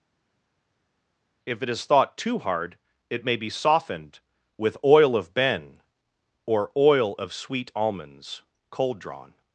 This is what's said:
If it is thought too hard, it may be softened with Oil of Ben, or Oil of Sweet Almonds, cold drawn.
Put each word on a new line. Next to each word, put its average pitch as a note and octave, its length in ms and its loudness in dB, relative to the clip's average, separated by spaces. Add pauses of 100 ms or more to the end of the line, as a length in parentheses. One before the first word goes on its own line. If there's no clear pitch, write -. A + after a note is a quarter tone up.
(1400)
If A#2+ 180 -6
it B2+ 60 -4
is A#2 160 -6
thought C3+ 320 2
too A#3 220 -4
hard, F2 380 -4 (340)
it A#2 140 -6
may A#2+ 120 0
be A2 140 -8
softened G2+ 680 -2 (360)
with G#2+ 280 -2
Oil C#3+ 320 6
of F#2 160 -4
Ben, G#2 480 -2 (640)
or G#2+ 320 0
Oil C#3 400 4
of F#2 160 -8
Sweet - 420 -8
Almonds, E2 680 -6 (260)
cold B2+ 300 -4
drawn. C#2 340 -14 (220)